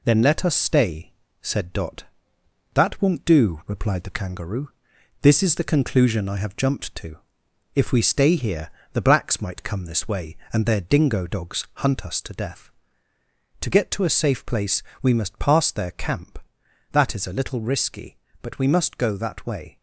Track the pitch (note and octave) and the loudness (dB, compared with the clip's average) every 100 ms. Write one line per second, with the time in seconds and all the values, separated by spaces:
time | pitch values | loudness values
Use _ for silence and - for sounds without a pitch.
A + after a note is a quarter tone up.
0 | - A2 B2 D#3+ F3+ - - D#3 G#2 D#2+ | 4 4 4 4 0 -2 0 2 2 -2
1 | - _ _ _ - G#2+ F2 G#2 F2 - | -12 _ _ _ -4 -4 -2 -4 -4 -8
2 | - _ _ _ _ _ _ - F#3+ - | -20 _ _ _ _ _ _ 0 0 2
3 | G3 F3 - D#3+ G#2+ D#2 - G#2 G#2+ F#2 | 0 0 4 6 6 0 -8 -4 -2 -2
4 | - - F#2+ F2+ E2+ A2+ D3 _ _ _ | -6 -6 -6 -6 -6 -6 -8 _ _ _
5 | _ _ C3+ D3 F#3+ - - D3 B2 C3 | _ _ 4 6 0 -2 0 0 2 2
6 | B2 A2 G2 G2 G#2 - C3+ C#3+ - - | 4 2 -2 -4 -4 -2 -2 -2 -6 -10
7 | E2 D#2 _ _ _ _ _ C#3+ B2+ B2 | -12 -14 _ _ _ _ _ -2 2 2
8 | - - C#3+ F3 A#2 D#2+ - - _ A#2+ | 0 2 2 2 -2 -4 -8 -16 _ 0
9 | A#2 D3 - - F#2+ - - G2 E2+ E2+ | 2 2 2 -6 -4 -8 -8 -6 -4 -6
10 | - G2 D#2+ - - A2+ A2 G#2+ F2 C#3+ | -4 -6 -6 -14 -2 0 2 0 2 2
11 | D3+ G#2+ F2 F#2+ E2+ - - - C3+ C3+ | 4 0 -2 -6 -6 -10 -10 -2 0 0
12 | E2+ - - G2+ F#2+ - - _ _ _ | -4 -10 -10 -8 -8 -10 -20 _ _ _
13 | _ _ _ _ _ _ - G3 - - | _ _ _ _ _ _ 0 0 0 -2
14 | F3 - D3+ C3 - A#2 G#2 - - - | 0 2 0 0 -2 -2 -2 -4 -8 -2
15 | C3 A#2 G#2+ _ - D#3+ - - F2+ - | 2 2 -2 _ 2 4 2 -4 -6 -4
16 | - G#2+ - - - _ _ _ _ D3 | -4 -4 -8 -14 -16 _ _ _ _ 2
17 | C3+ G2+ - G2 C3+ B2 A2 C#3 - - | 2 -2 -6 -4 -4 -4 -2 -4 -4 -8
18 | E2 _ _ - A#2 - C3 F3 - - | -14 _ _ -12 -12 0 2 2 0 -2
19 | A#2+ G2+ A2 - - G2 D2+ _ | -2 -2 -6 -6 -8 -8 -10 _